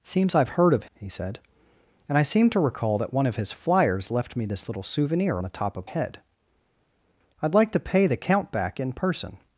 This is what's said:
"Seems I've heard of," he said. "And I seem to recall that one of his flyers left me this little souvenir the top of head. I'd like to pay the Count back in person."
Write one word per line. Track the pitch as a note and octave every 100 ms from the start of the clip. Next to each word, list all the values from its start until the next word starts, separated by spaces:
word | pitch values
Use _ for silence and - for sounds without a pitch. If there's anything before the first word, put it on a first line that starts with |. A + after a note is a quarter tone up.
"Seems | - F#3 F#3+
I've | E3+ B2+ -
heard | F3
of," | B2+ - _
he | G2
said. | - F#2 F#2+ _ _ _ _ _ _ -
"And | C#3+
I |
seem | D3 - A3+
to | G3+
recall | C#3+ - A2+ G#2
that | G#2+
one | C3 C3+
of | A2
his | G2+
flyers | - - F#3 C3+ F#2+ -
left | A#2+ - A#2+
me |
this | G#2+ G2+ -
little | F#2+
souvenir | - - D3 E3 F#3+ F#2
the | F#2
top | - G#2 F#2+
of |
head. | - E3 - - _ _ _ _ _ _ _ _ _ _ _ _
I'd | D#3
like | F#3+ A3
to | E3
pay | - F#3 F#3+
the | A#2
Count | - G3 F#3+
back | G#2+ F2+ -
in | C3
person." | - F#3+ E3 F#2+ F#2+ _